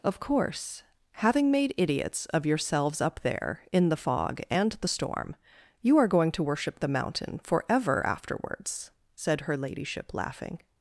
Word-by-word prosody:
'Of 200 -1 -1
course 285 -1 -1 0.3
having 280 +6 +4
made 280 0 +3
idiots 150 -7 0
of 160 -1 0
yourselves 150 -1 +1
up 155 +1 0
there - - -3
in 180 -2 +5
the 155 - +1
fog - - -2
and 205 +5 +2
the 180 - -1
storm 180 - -2 0.5
you 265 +6 +6
are 275 -6 +8
going 170 -5 +4
to 165 - -1
worship 145 -1 -2
the 150 - -1
mountain 135 -2 -3
for - - 0
ever - - +3
afterwards,' - - -5 0.2
said 155 - 0
her 150 -2 -2
ladyship 135 -1 -7
laughing. - - -6
165 Hz, 160 wpm, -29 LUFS, 150-220 Hz, 0.5 s, are